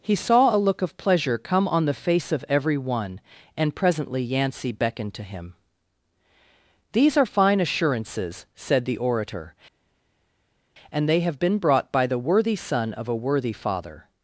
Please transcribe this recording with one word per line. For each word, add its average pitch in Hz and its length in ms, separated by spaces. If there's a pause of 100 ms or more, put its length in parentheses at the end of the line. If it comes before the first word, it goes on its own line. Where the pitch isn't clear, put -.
He 214 140
saw 233 400
a - 20
look 196 240
of - 160
pleasure 156 400
come 190 300
on 165 180
the 147 80
face 175 380
of 143 180
every 143 280
one, 117 440 (340)
and 151 200
presently 156 480
Yancey 131 480
beckoned 110 420
to 107 100
him. 90 320 (1400)
"These 277 220
are 277 100
fine 202 380
assurances," 113 920
said 131 300
the 123 120
orator, 107 580 (1400)
"and 151 180
they 165 120
have 165 200
been 196 200
brought 147 340
by 127 140
the 123 120
worthy 196 380
son 113 380
of 113 120
a 120 80
worthy 123 380
father. 87 560 (160)